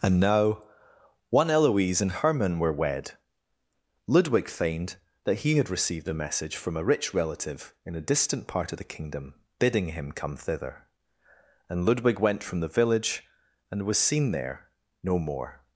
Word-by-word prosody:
And 95 -2 +4
now, 105 +2 +4 0.7
one 160 0 +5
Eloise 100 - +4
and 95 -2 +1
Herman 105 - +1
were 80 -1 +1
wed, 70 -2 -3 1.0
Ludwig - - +4
feigned 85 +3 -3 0.3
that - - +1
he 150 +1 +2
had 140 - +3
received 85 -3 -1
a - - -2
message 75 0 -3
from 90 - -5
a 80 - -3
rich - - +1
relative - - -4
in 85 - -9
a 80 - -6
distant 140 - +2
part - - -3
of - - -8
the - - -9
kingdom 70 -3 -10 0.2
bidding 110 -8 +2
him 75 -3 -8
come 75 0 -7
thither, - - -7 0.8
and 90 +1 -2
Ludwig 120 -2 +3
went 105 -1 +2
from 90 -2 -4
the 80 - -2
village 115 +3 +2 0.5
and 100 - -4
was 105 +1 +2
seen 150 -4 +4
there 65 0 -6 0.3
no 90 -1 +1
more. 75 -4 -7
90 Hz, 165 wpm, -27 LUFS, 80-110 Hz, 1.0 s, one